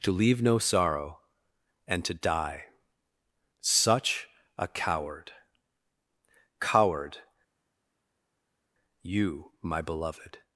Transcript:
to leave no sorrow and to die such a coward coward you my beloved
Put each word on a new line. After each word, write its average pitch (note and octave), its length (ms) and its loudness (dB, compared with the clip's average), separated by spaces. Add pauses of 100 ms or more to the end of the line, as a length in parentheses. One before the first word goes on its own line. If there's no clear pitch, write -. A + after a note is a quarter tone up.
to G2+ 80 0
leave A2+ 300 2
no A#2 160 4
sorrow D#2 600 0 (680)
and F2 180 0
to F2 100 -4
die D#2+ 540 -2 (920)
such - 720 2 (280)
a - 120 -4
coward D#2 640 -6 (1300)
coward D#2+ 560 2 (1800)
you F#2 580 -2
my E2 200 -4
beloved D#2+ 580 -8 (160)